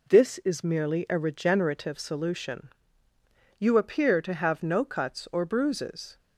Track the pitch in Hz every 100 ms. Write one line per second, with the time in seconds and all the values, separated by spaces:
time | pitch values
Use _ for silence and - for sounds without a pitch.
0 | _ 202 254 - 190 165 170 160 151 165
1 | - 175 156 143 175 196 165 143 160 143
2 | - 147 165 180 - 123 135 _ _ _
3 | _ _ _ _ _ _ 208 226 208 -
4 | 285 175 185 165 170 156 160 180 285 -
5 | 131 - - 175 170 226 285 247 - -
6 | - - _